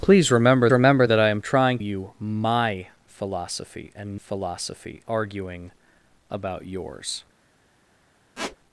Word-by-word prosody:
Please 190 -8 +6
remember 120 +1 +6
remember 130 0 +6
that 115 -2 +4
I 110 0 +5
am 105 0 -1
trying 130 +3 +2
you 100 -3 -8
my 110 -2 -1 0.3
philosophy, 95 -4 -8
and 100 0 -11
philosophy 95 -4 -8
arguing 100 -5 -7 0.6
about 95 -4 -8
yours. 95 -1 -9
105 Hz, 105 wpm, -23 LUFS, 95-120 Hz, 0.6 s, Please